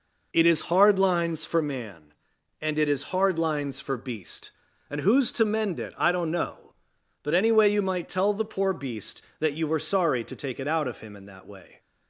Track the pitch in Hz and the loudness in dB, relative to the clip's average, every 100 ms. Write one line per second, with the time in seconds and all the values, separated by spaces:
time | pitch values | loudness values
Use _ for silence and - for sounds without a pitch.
0 | _ _ _ 165 165 160 - 180 208 185 | _ _ _ 2 4 2 2 4 6 6
1 | 190 175 170 160 - 165 151 135 110 85 | 2 2 0 -4 0 0 0 -4 -6 -12
2 | 76 _ _ _ _ _ 156 151 147 139 | -20 _ _ _ _ _ -4 0 2 0
3 | - 185 196 160 160 151 143 131 - 123 | 0 2 2 2 0 0 -4 -6 -6 -6
4 | 127 110 87 - - _ _ _ _ 147 | -4 -8 -8 -10 -12 _ _ _ _ -2
5 | 147 262 247 - 214 214 214 139 104 - | 2 4 2 0 0 0 -2 -4 -8 0
6 | 156 180 165 170 139 - - _ _ _ | 0 0 0 -2 -2 -6 -20 _ _ _
7 | _ _ 147 170 226 220 214 208 190 180 | _ _ -2 2 4 4 4 4 0 -2
8 | - 190 202 202 220 - 196 165 135 110 | -2 0 0 0 -2 0 0 0 -4 -4
9 | - - - _ 151 147 156 156 - 196 | -6 -8 -20 _ -2 0 0 0 2 2
10 | 170 127 113 123 139 127 139 160 135 110 | 2 0 -4 -6 -6 -4 -2 -2 -2 -6
11 | 110 101 98 95 92 95 82 - _ _ | -12 -12 -12 -14 -14 -14 -16 -20 _ _